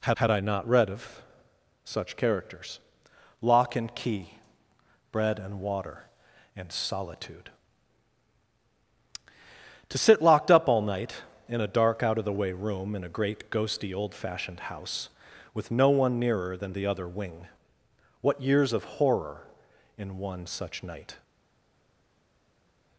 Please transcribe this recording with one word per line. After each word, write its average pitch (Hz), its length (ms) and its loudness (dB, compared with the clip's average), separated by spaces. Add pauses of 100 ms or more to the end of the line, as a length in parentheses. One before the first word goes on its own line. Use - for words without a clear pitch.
had 120 160 2
had 117 160 2
I 101 100 4
not 101 260 -2
read 117 220 6
of - 340 -12 (640)
such - 320 -6
characters? 95 640 -4 (600)
lock 120 360 4
and 117 180 -4
key, 101 440 -6 (760)
bread 110 260 0
and 98 220 -10
water, 98 440 -6 (520)
and 87 160 -12
solitude! 87 760 -8 (2500)
To - 80 -4
sit 220 240 6
locked 160 280 8
up - 160 8
all 117 140 4
night 104 360 -4 (300)
in 117 140 -2
a 107 60 2
dark 113 360 4
out 110 140 2
of 107 80 -2
the 101 80 -2
way 98 200 0
room, 98 420 -4
in 92 100 -6
a 87 40 -10
great, 104 420 -4
ghosty, 107 440 -4
old 101 200 -4
fashioned 90 460 -8
house, - 500 -10 (420)
with - 180 -6
no 131 200 6
one 131 280 2
nearer 95 380 -2
than 95 160 -6
the 98 140 -2
other 92 200 -2
wing. 87 420 -10 (760)
What 139 180 0
years 135 320 4
of 107 120 -2
horror 87 640 0 (520)
in 98 180 -8
one 92 300 -8
such - 360 -10
night! 82 340 -14 (1800)